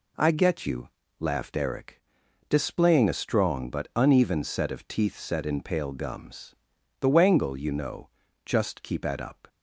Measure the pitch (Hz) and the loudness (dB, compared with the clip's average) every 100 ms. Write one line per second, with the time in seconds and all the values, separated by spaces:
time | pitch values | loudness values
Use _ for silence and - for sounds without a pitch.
0 | _ - 160 151 180 175 - 62 60 _ | _ 0 2 4 2 2 -6 -6 -8 _
1 | _ _ 80 71 57 76 69 55 - _ | _ _ -2 -2 -4 -4 -4 -4 -12 _
2 | _ _ _ _ _ 151 - - 170 156 | _ _ _ _ _ 0 0 2 4 6
3 | 104 - - 110 92 67 62 73 - - | 4 0 -2 0 2 0 -4 -8 -6 0
4 | 135 131 101 82 69 - 76 65 _ - | 4 6 4 0 -2 -4 -4 -6 _ -2
5 | 104 - - 82 76 73 - 82 71 67 | -2 -2 -6 -4 -2 -4 -4 -4 -4 -6
6 | 69 53 - - - _ _ _ _ _ | -8 -8 -14 -18 -20 _ _ _ _ _
7 | 135 151 190 170 73 67 73 71 67 53 | 2 4 6 4 2 -2 -2 -2 -4 -10
8 | - _ _ _ - 117 107 - - 82 | -16 _ _ _ -2 -2 -2 -10 -6 -4
9 | 71 65 58 - - _ | -2 -4 -8 -14 -20 _